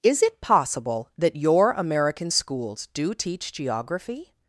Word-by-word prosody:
"Is 265 - +5
it 455 0 +2
possible 115 -2 +1
that 165 -1 +1
your 165 +10 +5
American 160 -1 -1
schools 120 -10 -1
do 160 +8 -2
teach 180 -4 -5
geography? 170 - -6
165 Hz, 135 wpm, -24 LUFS, 135-195 Hz, -, Is